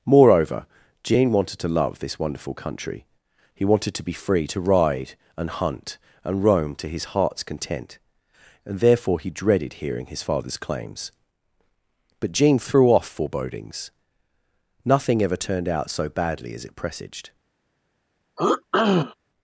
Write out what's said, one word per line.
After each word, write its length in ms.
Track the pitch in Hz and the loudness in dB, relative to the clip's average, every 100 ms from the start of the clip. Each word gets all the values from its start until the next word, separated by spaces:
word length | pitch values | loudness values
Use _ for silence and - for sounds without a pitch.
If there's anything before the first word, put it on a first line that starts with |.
Moreover, 600 | - 139 127 90 78 55 - _ _ _ | 8 8 10 8 2 -6 -10 _ _ _
Jean 280 | - 120 127 | 0 2 4
wanted 280 | 104 92 - | 2 -2 -6
to 80 | 85 | -2
love 320 | 82 67 50 | 0 -2 -4
this 200 | 69 - | -10 -6
wonderful 340 | 78 65 - | -6 -6 -10
country. 520 | 65 - - - - _ _ _ _ _ | -10 -10 -10 -12 -12 _ _ _ _ _
He 120 | _ | _
wanted 280 | 98 104 104 | 2 4 2
to 80 | - | -6
be 100 | 90 | -8
free 340 | 85 - 92 73 | -6 0 0 0
to 120 | 98 | -4
ride 540 | 90 95 80 65 65 - _ - | 2 4 4 0 -8 -16 _ -8
and 140 | 85 | -8
hunt 480 | - 87 69 - - _ _ | -4 -4 -4 -12 -18 _ _
and 200 | - 98 | -6 0
roam 300 | 104 92 76 73 | 2 2 0 -6
to 120 | 78 | -8
his 280 | 82 - 101 | -8 -4 -2
heart's 280 | 90 - | -2 -2
content; 540 | - 78 - 71 - - _ _ _ _ _ _ | -10 -10 -8 -8 -8 -20 _ _ _ _ _ _
and 160 | - 98 | -10 2
therefore 400 | 117 120 - 85 | 4 4 2 -2
he 100 | 92 | -4
dreaded 540 | 80 101 98 69 - | -2 2 2 0 -8
hearing 220 | 73 60 65 | -8 -8 -8
his 160 | 71 | -10
father's 380 | - 73 62 - | -4 -4 -4 -10
claims. 540 | - 69 53 50 - _ _ _ _ _ _ _ _ _ _ _ | -6 -8 -8 -12 -14 _ _ _ _ _ _ _ _ _ _ _
But 120 | 98 | -6
Jean 280 | 85 147 131 | 2 4 4
threw 320 | - 139 127 | 2 4 6
off 160 | 110 - | 4 2
forebodings. 840 | - 73 69 64 58 53 - - _ _ _ _ _ _ _ _ _ | -6 -6 -4 -6 -10 -12 -14 -14 _ _ _ _ _ _ _ _ _
Nothing 380 | 120 135 - 117 | 2 2 2 0
ever 140 | 98 90 | 0 -2
turned 300 | - 92 87 | -4 -4 -2
out 220 | 80 - | -4 -4
so 200 | - 78 | -6 -4
badly 440 | 92 85 78 60 | -4 -4 -4 -10
as 100 | 57 | -12
it 120 | 62 | -14
presaged. 560 | - 85 - 50 - - _ _ _ _ _ _ _ _ _ _ - 165 - _ 190 220 185 131 - _ _ | -10 -10 -10 -14 -16 -20 _ _ _ _ _ _ _ _ _ _ -4 0 0 _ 0 2 2 0 -10 _ _